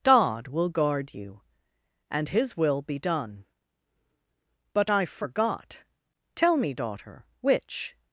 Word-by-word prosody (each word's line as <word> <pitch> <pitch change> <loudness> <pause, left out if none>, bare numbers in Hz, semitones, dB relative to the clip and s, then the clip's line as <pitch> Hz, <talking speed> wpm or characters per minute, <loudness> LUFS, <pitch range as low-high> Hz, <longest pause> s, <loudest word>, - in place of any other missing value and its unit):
God 205 - +6
will 165 +6 0
guard 145 -4 0
you, 100 0 -12 0.7
and 150 0 -2
His 235 +3 0
will 145 -4 +2
be 145 0 -5
done. 135 - -3 1.3
But 205 0 +2
I 200 -3 +4
forgot. 215 - -3 0.6
Tell 335 -1 +5
me, 145 - 0
daughter, 110 -4 -8 0.2
which?" - - 0
150 Hz, 120 wpm, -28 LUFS, 130-205 Hz, 1.3 s, God